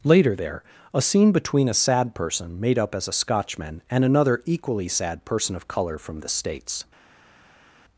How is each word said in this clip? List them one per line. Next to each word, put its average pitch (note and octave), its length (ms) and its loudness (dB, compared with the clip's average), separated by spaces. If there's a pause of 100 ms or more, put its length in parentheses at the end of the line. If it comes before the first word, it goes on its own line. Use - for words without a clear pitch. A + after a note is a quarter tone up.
Later D3 320 6
there D#2+ 280 -8 (320)
a D3 60 4
scene G#3 300 4
between C#3+ 380 2
a G#2+ 60 0
sad B2 400 0
person E2+ 440 -6
made A#2+ 200 2
up G#2 160 -2
as F#2+ 120 -6
a F#2 60 -6
Scotchman F2 760 -4
and B2+ 140 2
another C3+ 420 2
equally B2+ 420 -4
sad E2 380 -4
person G#2+ 300 -2
of E2+ 120 -12
color F2 320 -4
from D#2 220 -12
the C2+ 80 -10
States. - 560 -6 (1120)